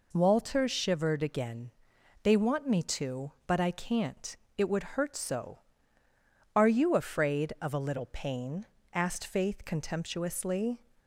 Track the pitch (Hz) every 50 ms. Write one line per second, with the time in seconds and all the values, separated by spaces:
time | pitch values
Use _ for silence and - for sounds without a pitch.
0 | _ _ - 170 175 190 208 233 - - - 277 262 240 - - - 196 180 151
1 | 160 156 156 147 151 147 - 143 123 117 117 117 120 120 _ _ _ _ _ _
2 | _ _ _ - _ 202 220 208 214 226 277 311 285 277 226 175 - - - -
3 | 147 131 127 131 135 143 _ _ _ - 180 170 175 180 175 - - - 240 233
4 | 190 131 - - - - - _ _ _ _ - 202 180 196 196 196 - - -
5 | 285 285 - - - - - 120 110 - - - _ _ _ _ _ _ _ _
6 | _ _ _ _ _ _ _ _ _ _ _ 214 214 226 226 233 302 349 320 185
7 | - - - - 156 143 147 147 156 151 - - - 147 135 147 139 143 139 -
8 | 123 - - - - 143 131 123 123 131 147 185 220 _ _ _ _ _ - 175
9 | 175 180 - - - - - 202 185 202 202 - - - 175 156 - - - 165
10 | 165 - - 170 170 175 - - - 185 185 190 214 233 240 - _ _ _ _
11 | _